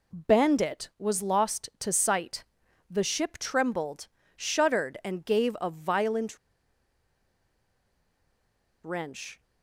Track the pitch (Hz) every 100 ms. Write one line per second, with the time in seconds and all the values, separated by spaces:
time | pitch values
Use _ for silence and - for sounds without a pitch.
0 | _ 175 160 220 294 277 156 135 - _
1 | 202 190 196 190 220 - - _ 208 180
2 | - 190 - - - _ _ _ _ 185
3 | 190 - 320 - - 262 262 196 151 143
4 | - _ _ _ - - 311 233 135 135
5 | 202 185 165 214 240 214 180 160 156 180
6 | 220 226 220 - _ _ _ _ _ _
7 | _ _ _ _ _ _ _ _ _ _
8 | _ _ _ _ _ _ _ _ 160 175
9 | 156 135 - - _ _